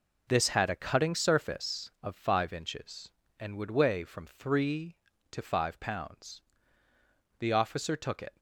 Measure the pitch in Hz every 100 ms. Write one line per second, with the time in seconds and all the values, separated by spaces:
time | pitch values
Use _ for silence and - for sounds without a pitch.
0 | _ _ _ 123 - 107 92 90 - 131
1 | 156 170 - 156 - - - - - _
2 | 95 - - 95 90 85 85 - - -
3 | - _ _ _ 107 101 104 117 143 92
4 | 85 - 80 - 131 139 143 151 170 -
5 | _ _ _ - - 92 80 - - 98
6 | 76 - - - _ _ _ _ _ _
7 | _ _ _ _ 117 110 113 143 - 156
8 | - - - _